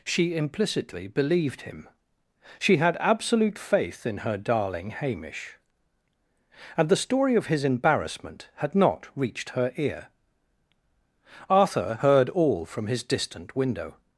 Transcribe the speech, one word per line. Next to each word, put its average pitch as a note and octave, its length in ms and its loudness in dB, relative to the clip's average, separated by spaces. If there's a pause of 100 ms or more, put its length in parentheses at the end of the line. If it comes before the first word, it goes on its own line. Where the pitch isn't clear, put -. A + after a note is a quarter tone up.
She F3 320 0
implicitly D3 720 -4
believed C#3+ 540 0
him. - 260 -14 (720)
She F#3+ 180 6
had E3+ 220 4
absolute A3 580 2
faith - 480 -2
in G#2 140 -2
her A2 180 -2
darling G2+ 540 -2
Hamish; F2+ 680 -8 (1160)
and D#3+ 140 2
the - 60 6
story C4 400 0
of G3+ 120 2
his D3+ 160 0
embarrassment A#2+ 920 -2
had D3 200 -6
not E3+ 400 4
reached - 360 -6
her B2+ 260 -2
ear. G#2 300 -6 (1400)
Arthur E3+ 500 2
heard C#3 300 4
all B2+ 360 0
from G#2+ 220 -8
his A#2+ 160 -4
distant - 520 -6
window. G2 420 -4 (200)